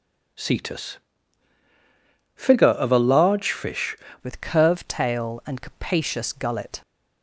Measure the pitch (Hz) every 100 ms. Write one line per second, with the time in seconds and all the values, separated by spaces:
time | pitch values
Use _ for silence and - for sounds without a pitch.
0 | _ _ _ - - 123 - - - -
1 | _ _ _ _ _ _ _ _ _ _
2 | _ _ _ _ - 262 139 110 131 123
3 | 120 135 180 202 - - - - - -
4 | - - 170 - - 165 160 175 - -
5 | 127 120 117 117 - 127 - _ - 175
6 | - 120 - - 127 117 - - _ _
7 | _ _